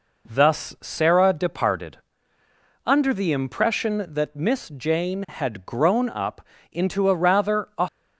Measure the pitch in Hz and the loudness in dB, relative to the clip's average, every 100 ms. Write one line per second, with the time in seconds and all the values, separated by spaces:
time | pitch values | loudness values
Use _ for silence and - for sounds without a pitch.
0 | _ _ - 113 151 151 - - - - | _ _ -6 4 4 4 -10 -16 -16 0
1 | 160 180 190 156 175 - 113 95 82 - | 4 6 4 2 -4 0 0 0 -6 -14
2 | _ _ _ _ _ _ _ _ - 285 | _ _ _ _ _ _ _ _ 0 2
3 | 269 196 185 143 131 - 226 214 220 208 | 2 -2 -2 -2 -4 0 0 0 -2 -4
4 | 180 147 151 147 175 254 - 143 156 160 | -4 -4 -4 -2 -2 -2 -6 -6 -2 0
5 | 180 190 202 - 131 101 92 120 160 226 | -2 -4 -8 -4 -6 -6 -8 0 2 2
6 | 247 104 101 - _ - _ 165 185 196 | -2 -2 -4 -6 _ -20 _ -4 -2 0
7 | 196 180 180 196 190 214 - - 180 _ | 0 2 2 2 2 -2 -4 -4 -6 _
8 | _ | _